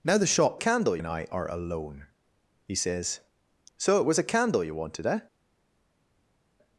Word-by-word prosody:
Now 180 +6 +5
the 200 - +3
shop 165 - +4
candle 230 - +2
and 80 0 -7
I 80 -1 -5
are - - -4
alone. 80 -4 -7 0.6
He 95 - -6
says: 90 -1 -1 0.6
"So 200 +1 +4
it - - +2
was 160 +2 +3
a - - +3
candle 230 - +2
you 80 -1 -8
wanted, 80 -1 -6
eh?" - - 0
90 Hz, 160 wpm, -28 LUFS, -, 0.6 s, Now